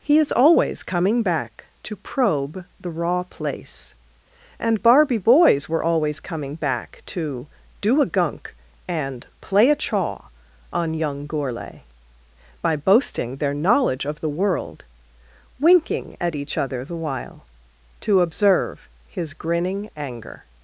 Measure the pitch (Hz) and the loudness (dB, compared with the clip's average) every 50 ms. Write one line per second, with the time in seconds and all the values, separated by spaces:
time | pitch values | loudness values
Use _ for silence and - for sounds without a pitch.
0 | _ - 294 311 302 - - - 254 320 339 240 151 135 - - - - 190 175 | _ 4 4 4 4 2 2 4 6 6 6 6 4 0 -2 -8 -8 -4 -2 0
1 | 180 196 233 247 202 185 170 143 120 117 _ - - _ _ _ - - 214 - | 2 2 2 2 0 0 0 -2 -2 -6 _ -20 -20 _ _ _ -12 -10 -10 -10
2 | _ - - 269 254 208 160 143 139 147 160 190 180 _ _ _ - 175 160 160 | _ -6 -2 0 2 2 2 0 -2 -4 -6 -12 -12 _ _ _ -8 -6 -4 -2
3 | 170 170 180 180 180 _ - - 151 147 - - 139 - - - - - - _ | -2 0 0 -2 -2 _ -8 -6 -4 -4 -4 -6 -10 -14 -14 -14 -14 -14 -16 _
4 | _ _ _ _ _ _ _ _ - - - _ - 226 226 196 - 233 247 285 | _ _ _ _ _ _ _ _ -20 -20 -12 _ -2 0 0 4 4 6 6 6
5 | 302 - 247 214 - 226 247 320 359 226 143 143 - - 165 156 - 165 170 160 | 4 4 0 0 4 6 6 6 6 6 4 2 0 -4 -2 -2 0 0 0 0
6 | 151 151 151 - - - 175 156 143 139 147 160 160 139 127 117 85 - - - | 0 -2 -4 -6 -10 -8 -6 -6 -6 -6 -6 -4 -2 -2 -2 -4 -6 -12 -18 -20
7 | _ - - 180 160 151 135 123 143 - _ _ - - _ - - 208 262 311 | _ -10 -6 -6 -4 -4 -6 -6 -8 -12 _ _ -20 -20 _ -4 -2 0 2 2
8 | 269 175 - 190 175 147 - - _ - - - - _ _ _ _ - 175 160 | 0 0 0 0 0 0 -4 -8 _ -18 -20 -20 -20 _ _ _ _ -6 -4 -4
9 | 139 135 135 120 - - _ _ - - 190 196 226 277 294 285 - - 220 202 | -4 -4 -6 -10 -12 -16 _ _ -10 0 4 4 4 4 2 0 -2 -4 -2 -2
10 | 170 113 95 - - - _ - _ _ _ _ _ - - 175 170 160 160 156 | -2 -2 -4 -8 -14 -20 _ -20 _ _ _ _ _ -8 -4 -4 -2 -2 -2 -2
11 | 160 147 143 143 147 147 156 151 143 131 120 107 101 - - 151 - _ _ _ | -2 -2 -2 -6 -8 -6 -4 -4 -2 -2 -4 -6 -8 -10 -12 -16 -20 _ _ _
12 | _ _ _ _ _ _ _ _ - - - _ - 170 160 147 - 190 196 254 | _ _ _ _ _ _ _ _ -20 -20 -16 _ -2 -2 -2 0 4 4 4 4
13 | - - - - 123 120 131 143 151 139 143 147 151 180 233 285 269 170 131 131 | 4 0 -6 -4 -4 -4 -4 -2 -2 -2 -2 0 2 2 2 2 2 0 -2 -2
14 | - 147 151 - - 151 147 156 196 208 170 131 95 87 78 - - _ _ _ | -4 -6 -6 -4 -6 -6 -2 -2 0 0 0 -2 -4 -8 -12 -16 -20 _ _ _
15 | _ _ _ _ - - - - _ _ _ _ 262 330 370 339 - - 175 135 | _ _ _ _ -20 -20 -20 -20 _ _ _ _ 4 6 6 6 4 0 -4 -4
16 | 127 123 - - - 175 160 143 147 - - 165 143 123 131 123 131 147 170 165 | -4 -8 -8 -4 -4 -2 -2 -4 -6 -4 -4 -4 -2 -2 -4 -6 -6 -6 -6 -6
17 | 160 151 135 123 127 - - 151 - _ - - _ _ _ _ _ _ _ - | -4 -4 -4 -4 -6 -8 -12 -18 -20 _ -20 -20 _ _ _ _ _ _ _ -8
18 | - 220 202 185 180 165 - - 208 202 190 151 123 101 76 - - _ _ _ | 0 2 4 4 4 2 0 2 4 4 4 4 2 -2 -6 -12 -16 _ _ _
19 | _ _ - 190 170 151 151 _ - 165 170 170 175 185 196 196 208 - _ 151 | _ _ -6 -6 -6 -6 -8 _ -4 -2 -2 0 -2 -2 -4 -6 -8 -10 _ -8
20 | 147 135 120 117 101 - 52 - - _ _ _ | -8 -6 -8 -8 -10 -12 -14 -16 -18 _ _ _